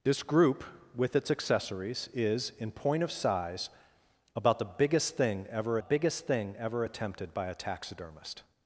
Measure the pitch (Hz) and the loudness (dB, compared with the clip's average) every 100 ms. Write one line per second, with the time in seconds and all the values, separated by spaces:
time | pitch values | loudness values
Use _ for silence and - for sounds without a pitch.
0 | 135 139 - 151 160 - - - - 120 | 2 0 2 6 6 4 -8 -16 -12 -2
1 | 127 143 - 151 - 113 - 95 98 123 | 2 2 2 -2 4 2 2 -4 -4 -6
2 | - 123 110 117 - - 110 - 143 156 | -6 0 2 2 -2 -6 -8 -2 0 0
3 | 170 - 123 95 87 92 - - - _ | -2 0 0 0 -2 -6 -10 -14 -20 _
4 | _ _ _ - 113 113 104 - 147 160 | _ _ _ 2 4 4 -2 2 4 4
5 | - - 123 98 98 113 113 113 - 147 | 0 0 0 0 -4 -4 0 -2 0 2
6 | 160 - - 123 98 98 113 117 113 - | 2 -2 -2 -2 -2 -6 -4 -2 -4 -4
7 | 107 95 90 101 92 90 - 90 - 87 | -6 -6 -6 -4 -6 -6 -6 -8 -10 -12
8 | 85 78 - - _ _ | -14 -14 -14 -16 _ _